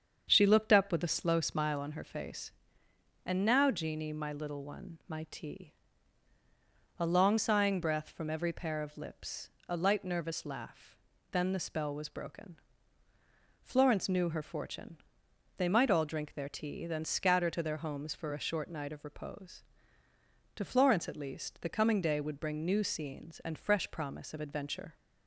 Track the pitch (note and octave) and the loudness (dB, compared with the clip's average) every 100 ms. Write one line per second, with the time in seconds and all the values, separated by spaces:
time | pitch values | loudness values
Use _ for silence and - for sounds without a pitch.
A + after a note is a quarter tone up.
0 | _ _ - - G3+ G#3+ G#3+ G3+ F#3+ D#3+ | _ _ 2 6 8 8 8 6 6 -2
1 | D#3+ - E3+ E3 - D#3+ D3+ C#3+ C#3+ D3 | 0 0 2 2 0 -2 0 -2 -4 -8
2 | E3+ D3+ C#3+ - - _ _ _ _ _ | -8 -8 -8 -10 -14 _ _ _ _ _
3 | _ _ - F#3 G#3 B3+ C#4+ F3+ D#3+ D#3 | _ _ -2 2 4 6 4 2 -2 -2
4 | D#3 D3+ D3+ D3 D3 C#3+ C#3+ C#3+ E3+ E3 | -4 -4 -4 -4 -4 -6 -8 -10 -12 -14
5 | - D#3 D#3+ - D3+ - D3+ _ _ _ | -8 -8 -6 -8 -10 -10 -14 _ _ _
6 | _ _ _ _ _ _ _ _ _ - | _ _ _ _ _ _ _ _ _ -4
7 | E3+ F3 G3 G#3+ - G#3 G3+ F#3+ D#3 D#3 | 2 4 6 4 2 4 4 2 0 -2
8 | - - D#3 D#3 E3+ E3 E3 D#3 C#3+ D3+ | -4 -6 -4 0 -2 -2 -4 -2 -4 -6
9 | C#3 - - - - _ - F3 F#3+ G#3 | -10 -10 -10 -10 -12 _ -6 0 2 2
10 | F3+ F3 D#3+ D#3+ C#3+ C3 A#2 - - _ | 0 -2 -2 -6 -6 -6 -8 -14 -20 _
11 | _ _ _ F3+ F#3 F#3+ - D#3+ D3+ C#3+ | _ _ _ 0 0 0 -2 -2 -2 -4
12 | D3+ - C3 - - E3 _ _ _ _ | -6 -8 -8 -10 -16 -18 _ _ _ _
13 | _ _ _ _ _ _ - B3+ C4+ G3+ | _ _ _ _ _ _ -2 4 4 4
14 | - F3+ F3 D#3 - D3+ - - - E3 | 2 2 2 -2 -4 -6 -6 -8 -12 -16
15 | _ _ _ _ _ - F3+ G#3 C4 E3+ | _ _ _ _ _ -2 2 4 6 4
16 | D#3 D#3 D3+ - C#3+ - D3 C#3+ E3 D#3+ | 2 -2 -4 -6 -8 -6 -6 -6 -4 -4
17 | D#3 - F#3 F3+ E3+ F3 D#3 D3+ D#3 C#3+ | -4 0 2 4 2 0 -2 -2 -4 -4
18 | D3+ - D3+ C#3+ - D#3+ D3 D#3+ C#3+ D3+ | -6 -6 -6 -4 -4 -4 -4 -6 -6 -8
19 | D3 - C#3 - F#3+ - _ _ _ _ | -10 -8 -10 -10 -14 -18 _ _ _ _
20 | _ _ _ _ _ - G3 B3+ C#4 F#3 | _ _ _ _ _ -8 0 4 6 4
21 | - D3+ C#3 D3 - - E3 - A3 G#3+ | 0 -6 -8 -8 -10 -6 -6 2 2 4
22 | D#3+ D3+ D3 C#3+ D3+ D3+ E3 G#3 G#3 - | 2 0 0 -4 -4 -2 0 0 0 -4
23 | C#3+ C#3 D#3+ - - D#3+ - G#3 - - | -6 -8 -14 -10 -8 -6 2 2 2 -4
24 | C#3+ D3 D3 D3+ D3+ D3 C#3+ - D#3+ - | -6 -6 -8 -8 -4 -4 -4 -6 -8 -16
25 | _ _ | _ _